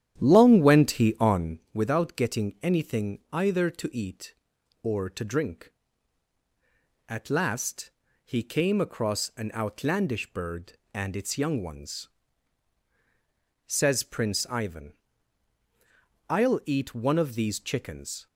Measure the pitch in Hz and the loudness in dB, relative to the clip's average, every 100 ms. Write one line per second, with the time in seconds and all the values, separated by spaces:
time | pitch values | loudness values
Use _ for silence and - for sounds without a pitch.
0 | _ - 123 202 247 220 143 151 143 - | _ -2 6 8 10 8 8 8 6 4
1 | 110 - 110 95 80 82 _ 110 107 156 | 2 4 2 2 -2 -10 _ -4 -2 0
2 | 170 - 117 - 101 - 170 175 156 113 | -2 -2 -2 -2 -4 -4 -2 -2 -2 -4
3 | 104 104 _ 156 196 180 175 - 139 120 | -4 -8 _ -2 -2 0 -2 -4 -8 -6
4 | 98 - - _ _ _ _ _ 113 104 | -6 -10 -20 _ _ _ _ _ -4 -2
5 | 95 - 117 135 127 82 - _ _ _ | -4 -8 -4 -2 -4 -8 -20 _ _ _
6 | _ _ _ _ _ _ _ _ _ _ | _ _ _ _ _ _ _ _ _ _
7 | - 113 - 143 170 107 - - - _ | -12 -10 -4 -2 -2 -4 -8 -10 -20 _
8 | _ _ _ 120 - 147 180 208 165 - | _ _ _ -4 -2 -2 0 0 -2 -2
9 | 110 104 - - 107 113 107 - 135 190 | -2 -2 -6 -8 -8 -6 -6 -4 -4 -2
10 | 180 113 - - 85 85 90 _ _ 101 | -2 -4 -6 -8 -8 -8 -12 _ _ -8
11 | 98 95 - - 147 139 87 73 71 - | -6 -6 -6 -4 -2 -2 -6 -12 -14 -14
12 | - _ _ _ _ _ _ _ _ _ | -14 _ _ _ _ _ _ _ _ _
13 | _ _ _ _ _ _ _ - 143 127 | _ _ _ _ _ _ _ 0 2 2
14 | - - 110 98 - 120 104 78 71 _ | -4 -2 -2 -2 -4 -4 -4 -8 -16 _
15 | _ _ _ _ _ _ _ _ _ _ | _ _ _ _ _ _ _ _ _ _
16 | _ _ - 170 254 247 - 139 131 120 | _ _ -4 0 2 0 0 -2 -2 -4
17 | 123 160 151 113 110 98 - 135 - 73 | 0 0 0 -2 -2 -2 -6 -6 -6 -12
18 | 69 - - | -12 -14 -16